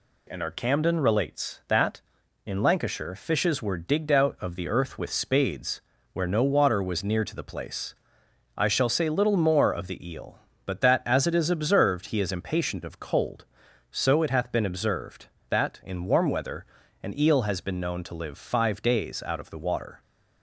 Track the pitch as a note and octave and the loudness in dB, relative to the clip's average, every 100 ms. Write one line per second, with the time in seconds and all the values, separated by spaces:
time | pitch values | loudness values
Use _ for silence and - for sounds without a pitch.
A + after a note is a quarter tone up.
0 | _ _ - F2+ E2 - A#2+ C#3+ D#3+ E3+ | _ _ -14 -6 -6 -4 -2 2 2 2
1 | C3 G#2+ D#2+ - - - _ A2 E3+ - | 4 2 0 -6 -10 -10 _ 2 2 -2
2 | _ _ _ _ - G2 B2+ F#3 G#2 - | _ _ _ _ -6 0 2 2 -2 -4
3 | D#2+ G2 - D#3 F3 D3+ G#2+ F2+ E2 D3+ | -8 -8 -2 0 0 0 -2 -4 -2 -2
4 | D3+ C#3 C#3 - F#2 F2 E2 A2+ C3+ - | 2 2 2 -2 -6 -4 -2 0 -2 -4
5 | F2+ - - C#3 A#2+ C2+ - - _ _ | -4 -2 0 2 2 -2 -8 -8 _ _
6 | _ - F2+ G2+ C#3 C#3+ C#3+ G#2+ F#2 F2+ | _ -4 0 2 2 4 4 2 0 -2
7 | G2+ A2 G#2 - D2 D2+ A#1+ - - - | 0 0 0 -6 -8 -8 -8 -8 -10 -14
8 | _ _ _ _ _ - G#2+ - A#2+ - | _ _ _ _ _ -2 0 2 0 2
9 | D#3+ D#3 G#3 G3 D#3+ D#3 A2+ C#2+ F2+ F2 | 0 2 2 4 4 4 4 2 -4 -8
10 | F2 D#2 - - _ _ - G2 B2+ B2+ | -8 -8 -10 -16 _ _ -6 2 4 4
11 | - C3 E3+ E3+ D#3 E3 D3+ F#3+ G#2+ F#2 | 2 2 4 2 2 0 2 4 4 2
12 | - G#2+ F#2+ F2+ - E3+ - F2+ D#2+ - | -2 -2 0 -2 -2 -2 -2 -4 -8 -12
13 | - C#3 D2+ - - _ - _ _ - | -2 0 0 -6 -20 _ -20 _ _ -2
14 | - D#3 D3+ C3 A#2+ A#2 G#2 F2 G#2+ E2+ | 2 4 4 0 2 0 0 0 -2 -2
15 | G#1+ - - _ _ G#2+ C#3 - - F2+ | -6 -16 -20 _ _ -2 -2 -6 -8 -6
16 | F2+ C#3+ F3 F2 C#2 D2+ - - _ _ | 2 2 2 0 -2 -8 -12 -20 _ _
17 | G2+ - D3+ C#3+ G#2 F#2+ - F2+ F2 F2+ | -8 0 4 4 2 -2 -2 -4 -2 -4
18 | F2 E2 D#2+ C#2+ - A#2+ A2+ G2 A#2 A#2+ | -6 -6 -8 -8 -4 0 0 0 0 0
19 | D2+ - - D#2+ - D#2+ E2+ E2+ - - | -2 -6 -6 -6 -6 -6 -2 -2 -6 -16
20 | _ _ _ _ | _ _ _ _